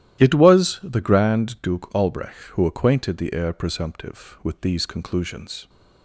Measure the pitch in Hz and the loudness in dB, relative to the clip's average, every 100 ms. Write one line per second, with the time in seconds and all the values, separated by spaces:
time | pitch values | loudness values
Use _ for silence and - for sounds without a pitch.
0 | _ _ 131 147 170 185 180 - 185 120 | _ _ 2 8 8 8 2 -6 -6 -4
1 | 98 98 107 110 113 123 92 90 - 101 | 2 2 4 0 -4 -6 -6 -6 -4 -2
2 | 95 - - - - - 85 - 123 135 | -2 -2 -12 -16 -10 -2 -2 0 0 0
3 | - 85 85 80 85 82 87 - 82 - | -2 -6 -6 -4 -4 -4 -6 -6 -8 -10
4 | - - - - 80 - 92 87 - 87 | -16 -18 -20 -8 -8 -4 -4 -4 -6 -10
5 | - 90 87 - 85 - - _ _ _ | -6 -6 -6 -10 -16 -18 -18 _ _ _